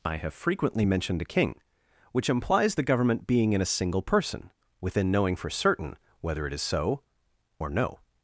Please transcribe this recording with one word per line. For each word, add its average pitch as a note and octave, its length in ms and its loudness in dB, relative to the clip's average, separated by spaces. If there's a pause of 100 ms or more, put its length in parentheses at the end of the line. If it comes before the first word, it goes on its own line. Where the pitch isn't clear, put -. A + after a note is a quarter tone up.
I D#2+ 140 -2
have D#2+ 160 -6
frequently D3+ 520 -2
mentioned F#2 380 2
a E2 40 -4
king, C3 320 0 (560)
which B2+ 160 0
implies F#3 460 2
the D3+ 100 -2
government B2 440 2
being A2+ 260 4
in G2 80 2
a F#2 40 2
single F#2 380 -2
person, - 480 -2 (300)
within F#2+ 300 0
knowing G2 260 2
for - 120 -8
certain - 480 -2 (240)
whether D2+ 260 -4
it C#2 60 -6
is D2 100 -8
so F#2 400 -2 (560)
or D2 100 -6
no. G2 300 -2 (240)